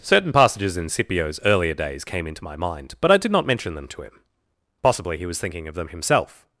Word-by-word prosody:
Certain 185 -6 +4
passages 105 -9 +4
in 80 -2 -5
Scipio's 75 -1 -2
earlier 90 -6 +3
days 70 -1 -6
came 90 -3 -6
into 80 +1 -12
my 75 - -11
mind, 80 -5 -7
but 165 - +5
I 200 - +10
did 215 +3 -3
not 195 -5 +3
mention 115 - -2
them 70 -2 -12
to - - -12
him. - - -19 0.6
Possibly 85 -2 +1
he 90 +3 -8
was 85 -2 -5
thinking 85 -5 -7
of 80 - -13
them 85 -3 -7
himself. 85 -2 -1
85 Hz, 225 wpm, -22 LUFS, 80-105 Hz, 0.6 s, I